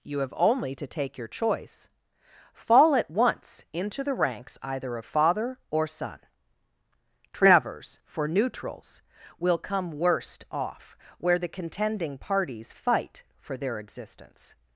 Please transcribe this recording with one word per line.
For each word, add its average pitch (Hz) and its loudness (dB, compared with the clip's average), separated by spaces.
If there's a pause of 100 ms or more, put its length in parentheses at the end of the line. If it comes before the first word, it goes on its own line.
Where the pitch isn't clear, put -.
You 143 -6
have 131 -4
only 175 2
to 135 -6
take 139 -4
your 117 -6
choice: - -4 (640)
fall 285 6
at 240 2
once - 0
into 202 -2
the 277 -2
ranks 131 -2
either 131 -4
of 113 -8
father 190 2 (120)
or 156 0
son; 90 -6 (1120)
travers 143 4
for 151 -4
neutrals - -4 (360)
will 175 2
come 185 -4
worst 156 0
off, - -8 (220)
where 180 2
the 170 -4
contending 175 -4
parties 143 -4
fight - -2 (140)
for - -8
their 123 -4
existence. - -10 (200)